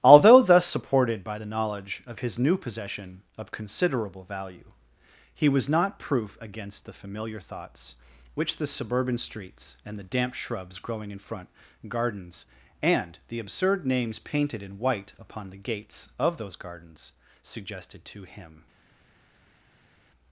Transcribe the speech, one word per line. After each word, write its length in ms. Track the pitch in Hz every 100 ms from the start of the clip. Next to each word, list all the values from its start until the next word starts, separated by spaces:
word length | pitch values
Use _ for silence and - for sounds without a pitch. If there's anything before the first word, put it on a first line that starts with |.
Although 380 | - 147 190 254
thus 240 | 190 175
supported 580 | - - - 135 120 110
by 140 | 92
the 100 | 107
knowledge 580 | 107 110 110 101 95 - -
of 120 | 113
his 200 | 120 120
new 160 | 131
possession 680 | 196 123 107 101 - 92 92 _ -
of 140 | 110
considerable 720 | - 107 - 175 131 104 92
value, 400 | 92 98 95 90 - _ _ _ _ - _
he 140 | - 147
was 180 | 135 127
not 320 | 160 190 -
proof 380 | - 127 107 -
against 460 | 113 110 101 -
the 80 | -
familiar 480 | - 98 104 113 107
thoughts 540 | - 92 87 - - - - - -
which 240 | - 160 -
the 100 | 151
suburban 500 | - 113 123 127 120
streets 580 | - 113 95 - - -
and 140 | 107 104
the 40 |
damp 320 | 95 127 123
shrubs 440 | - - 107 92 92
growing 320 | - 113 107
in 80 | 98
front 300 | - 104 98 _ - _ 104
gardens 560 | 117 120 104 87 - - - - _
and 380 | 156 156 87 - _
the 120 | 117
absurd 460 | 101 - 185 196
names 340 | 143 127 117 107
painted 440 | - 147 147 107
in 160 | 98 98
white 320 | 127 107 - -
upon 300 | - 110 95
the 80 | 95
gates 520 | 101 107 104 - - -
of 200 | 147 160
those 180 | 101
gardens 560 | - 90 87 82 80 - _ _ _
suggested 640 | - 113 95 95 - 85
to 180 | - 107
him. 380 | 92 - 85 78 _ _ _ _ _ _ _ _ _ _ _ _ _ _ _ _ _